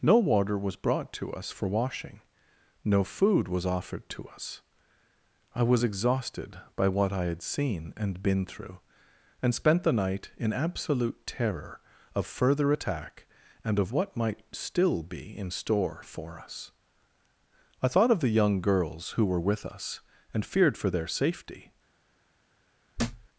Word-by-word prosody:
No 205 +9 +8
water 105 - +3
was 100 -2 -3
brought - - -1
to - - -5
us - - -6
for - - -3
washing, 115 +7 -3 0.6
no 100 -2 +4
food 195 - +3
was 90 0 -2
offered 90 -1 -3
to - - -9
us... - - -9 0.9
I 120 - +1
was 120 0 +5
exhausted 120 +3 -1 0.2
by 95 - +4
what 100 0 +2
I 95 -2 -1
had 85 0 -3
seen 100 - -2
and 100 -3 -3
been 95 -1 +2
through, 90 0 -12 0.6
and 125 -1 +4
spent 155 +8 +4
the - - +4
night 95 -3 -1
in 110 -2 0
absolute 140 -4 -1
terror - - -3 0.3
of - - 0
further 140 +3 +3
attack 90 - -3 0.4
and 110 -2 0
of 100 -1 +2
what 185 +10 0
might 110 -2 -2
still 180 - +1
be 95 +5 -11
in 95 -4 -6
store 100 +1 -1
for - - -10
us. - - -11 1.1
I 130 - +5
thought 195 - +5
of 225 -7 +5
the 130 - +3
young 105 -3 +4
girls 90 -4 0
who 115 - +3
were 90 -3 +1
with 105 +4 0
us - - -6 0.3
and 105 - 0
feared 180 - +4
for 100 - 0
their 85 -3 -1
safety. - - -3
105 Hz, 155 wpm, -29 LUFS, 95-130 Hz, 1.1 s, No